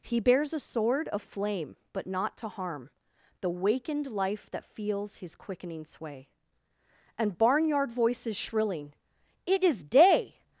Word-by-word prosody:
He 235 -1 -1
bears 265 +7 +4
a 315 - -1
sword 250 +4 0
of 205 - -3
flame 200 -8 -5 0.2
but 195 - -5
not 190 +3 -3
to 225 - -5
harm 175 - -7 0.5
The 180 - -1
wakened 245 - -1
life 200 0 -3
that - - -7
feels 210 -1 -5
his 175 -3 -9
quickening 170 -4 -10
sway 145 -4 -11 0.9
And 210 -6 -1
barnyard 280 - +3
voices 235 -1 +1
shrilling 190 -10 -1 0.5
"It 380 +1 +2
is 290 - +3
day!" 295 - +6
210 Hz, 140 wpm, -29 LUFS, 185-250 Hz, 0.9 s, day